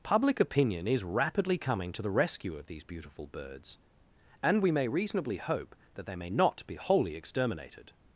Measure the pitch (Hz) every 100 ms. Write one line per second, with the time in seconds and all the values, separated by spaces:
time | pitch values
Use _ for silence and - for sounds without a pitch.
0 | - 214 277 262 180 143 127 87 95 127
1 | 90 101 151 196 185 185 135 107 90 -
2 | 101 101 170 - 98 76 73 78 - 85
3 | 76 - 71 76 67 67 - - _ _
4 | _ _ _ - 143 208 190 151 127 143
5 | 208 196 139 92 - 131 69 - _ -
6 | 95 90 87 110 180 - - 82 - 190
7 | 95 78 - 131 127 82 65 - - _
8 | _